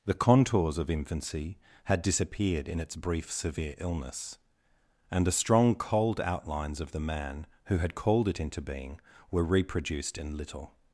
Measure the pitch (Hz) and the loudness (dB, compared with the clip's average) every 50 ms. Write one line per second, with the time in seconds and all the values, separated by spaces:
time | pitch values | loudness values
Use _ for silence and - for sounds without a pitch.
0 | _ - 92 - - 117 123 135 131 - - 98 85 78 69 82 76 73 85 78 | _ -2 -2 2 6 8 8 8 8 6 4 4 4 2 0 0 0 0 0 -2
1 | 71 - 87 80 - - - 78 76 82 98 _ _ _ - - _ - 202 87 | -2 -2 -4 -6 -4 -6 -6 -6 -6 -8 -10 _ _ _ -20 -12 _ 0 0 2
2 | 82 98 90 - 80 - - - 104 95 87 76 65 - - 82 80 - - 80 | 2 0 2 2 0 -2 0 0 0 2 2 0 -2 -4 -4 -4 -4 -6 -10 -6
3 | - 87 85 82 78 - - - - 85 73 - 80 73 71 - 90 87 85 80 | -4 -2 -2 -2 -4 -6 -8 -4 -4 -4 -4 -4 -6 -6 -6 -6 -4 -4 -4 -4
4 | 65 64 - - - - - _ _ _ _ _ _ _ _ _ _ _ _ _ | -6 -8 -10 -12 -12 -12 -14 _ _ _ _ _ _ _ _ _ _ _ _ _
5 | _ _ 92 92 90 90 - - - - 113 113 120 120 110 - - - 110 107 | _ _ 0 2 2 2 2 0 2 6 6 6 8 6 4 2 -2 0 0 2
6 | 110 113 104 92 85 87 90 78 - 80 76 76 76 73 73 73 80 71 - 80 | 2 0 0 -2 -2 -2 -2 -4 -4 -6 -4 -4 -4 -4 -4 -6 -8 -6 -4 -4
7 | 78 78 80 76 71 71 69 73 80 - _ _ _ - 101 87 87 85 - - | -4 -2 -4 -4 -6 -6 -8 -10 -12 -14 _ _ _ -2 0 0 0 -2 -4 -2
8 | - 107 107 117 110 101 85 - 80 73 - - 69 71 69 67 65 67 71 - | 0 2 2 4 2 0 -2 -2 -6 -6 -6 -8 -8 -8 -8 -8 -8 -10 -12 -14
9 | _ - - - - _ - 87 85 80 95 95 92 - - 92 76 - 80 71 | _ -20 -20 -20 -12 _ 0 0 2 4 4 4 2 2 -2 -4 -2 -2 -4 -4
10 | 69 - - 80 76 76 76 76 73 - - 71 69 - _ _ _ _ | -6 -8 -8 -8 -8 -8 -6 -8 -8 -8 -10 -12 -12 -14 _ _ _ _